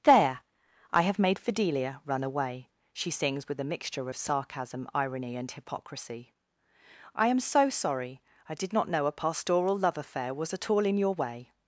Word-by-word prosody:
"There! 205 - +8 0.5
I 170 - +6
have 200 +3 +1
made 190 -1 +5
Fidelia 160 - -1
run 135 -2 -1
away," 135 -2 -4 0.2
she 175 - -4
sings 140 -2 -1
with 145 -1 -5
a 140 +1 -3
mixture 130 -2 -4
of 130 - -6
sarcasm, 130 -3 -3
irony, 130 -3 -2
and 125 0 -6
hypocrisy. 120 -4 -10 0.8
"I 220 - +4
am 255 +1 +4
so 275 +1 +5
sorry. 130 - -2 0.3
I 155 - -7
did 190 +5 -5
not 215 0 +2
know 155 -5 +1
a - - +2
pastoral 175 +5 +1
love 180 -5 +2
affair 130 -3 -5
was 160 +5 -4
at 190 - -5
all 210 -1 +4
in 200 0 +3
your 195 -1 +2
way." 120 -5 -5
145 Hz, 180 wpm, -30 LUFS, 130-190 Hz, 0.8 s, There